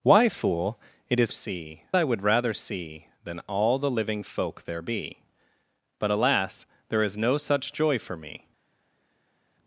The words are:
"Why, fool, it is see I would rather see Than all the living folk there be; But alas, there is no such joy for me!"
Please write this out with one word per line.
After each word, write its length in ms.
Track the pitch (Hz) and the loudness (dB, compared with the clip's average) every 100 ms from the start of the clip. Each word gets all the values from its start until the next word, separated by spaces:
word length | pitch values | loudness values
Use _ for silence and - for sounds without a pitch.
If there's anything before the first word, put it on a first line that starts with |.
"Why, 260 | 120 185 240 | 8 8 6
fool, 500 | - 104 85 92 - - _ _ | 2 0 0 -2 -4 -18 _ _
it 100 | 123 | 2
is 120 | 113 | 2
see 560 | - - 90 78 78 _ 185 | 0 -6 -8 -10 -16 _ 0
I 80 | |
would 180 | 151 110 | 0 0
rather 300 | 101 113 120 | 4 2 2
see 560 | 107 - 98 82 78 - _ | -4 -6 -6 -6 -12 -18 _
Than 160 | - 85 - | -10 -10 -4
all 300 | 101 110 135 | 0 2 2
the 120 | 139 | 0
living 320 | 117 107 107 | -2 -2 -4
folk 420 | 101 - 90 - | -6 -4 -4 -4
there 180 | - 85 | -8 -6
be; 400 | 82 113 78 - _ _ _ _ _ _ _ _ | -4 -6 -6 -14 _ _ _ _ _ _ _ _
But 120 | 104 | 0
alas, 560 | 104 127 117 95 - - _ _ | 2 2 2 -2 -6 -12 _ _
there 120 | 113 | 0
is 140 | 107 101 | 0 0
no 220 | 113 147 | 0 0
such 340 | - 143 - | 0 -2 -2
joy 260 | - 156 127 | -2 0 0
for 200 | - 82 | -4 -10
me!" 280 | 78 - _ _ _ _ _ _ _ _ _ _ _ _ | -10 -16 _ _ _ _ _ _ _ _ _ _ _ _